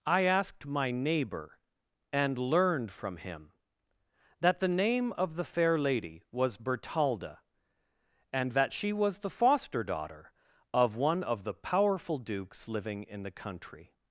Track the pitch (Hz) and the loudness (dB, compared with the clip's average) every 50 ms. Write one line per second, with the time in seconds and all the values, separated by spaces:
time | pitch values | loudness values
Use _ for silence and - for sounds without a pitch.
0 | _ 151 170 190 185 185 185 190 202 - - - - 143 143 143 135 127 123 123 | _ 2 2 4 4 4 4 2 0 -2 -10 -12 -8 -4 -2 0 0 0 0 0
1 | 131 151 165 160 135 101 90 82 76 78 - _ _ _ _ _ _ _ _ _ | 0 0 0 0 0 -2 -4 -8 -8 -10 -18 _ _ _ _ _ _ _ _ _
2 | _ _ - 143 143 139 135 123 123 127 151 175 185 185 170 139 117 101 - - | _ _ 0 0 0 0 0 -2 0 2 2 4 4 4 2 0 -4 -6 -8 -8
3 | - 98 90 80 98 98 85 78 78 76 _ _ _ _ _ _ _ _ _ _ | -8 -8 -8 -6 -8 -8 -8 -10 -12 -18 _ _ _ _ _ _ _ _ _ _
4 | _ _ _ _ _ _ _ _ 170 175 185 - 190 180 180 180 196 220 240 247 | _ _ _ _ _ _ _ _ 2 2 2 2 0 2 2 2 2 2 2 0
5 | 247 240 - - 185 170 156 165 175 - - 170 165 165 165 156 143 139 135 117 | -2 -4 -2 -2 -2 -2 -2 -6 -6 -4 0 2 2 4 4 2 2 2 2 0
6 | 87 82 80 82 _ _ - 123 127 127 107 - 113 131 127 117 - - - 165 | -2 -4 -12 -14 _ _ -2 0 0 0 0 -4 -4 -4 -4 -4 -4 -4 0 2
7 | 147 139 120 95 85 78 76 - _ _ _ _ _ _ _ _ _ _ _ _ | 2 2 2 -2 -6 -10 -12 -16 _ _ _ _ _ _ _ _ _ _ _ _
8 | _ _ _ _ _ _ - 131 127 131 120 139 135 123 - - - 208 208 208 | _ _ _ _ _ _ -2 -2 -2 2 4 2 2 2 0 -4 -2 -2 0 2
9 | 208 202 185 - - 196 - - 233 247 285 277 - - - 120 104 90 90 78 | 0 0 0 -2 -8 -8 0 4 6 6 6 4 0 -4 -4 -4 -2 -2 -2 -4
10 | 78 78 78 76 - - _ _ _ _ _ _ _ _ - 127 123 113 104 117 | -4 -8 -10 -16 -18 -20 _ _ _ _ _ _ _ _ 4 4 4 4 4 0
11 | 135 151 170 185 - - 120 104 95 107 98 _ - - - 190 208 208 196 175 | 0 0 2 0 0 -2 -2 -2 -2 -6 -6 _ -4 0 2 4 4 4 2 0
12 | - - 160 135 113 117 104 98 95 92 - - - - 110 107 101 110 104 101 | -2 -4 -4 -4 -2 -4 -4 -4 -4 -8 -12 -14 -8 -4 -4 -4 -2 -4 -6 -6
13 | 104 - 104 101 98 98 95 - - 104 92 85 - - - 78 80 _ _ _ | -8 -10 -10 -8 -8 -10 -10 -8 -10 -8 -8 -8 -12 -14 -16 -18 -20 _ _ _
14 | _ _ | _ _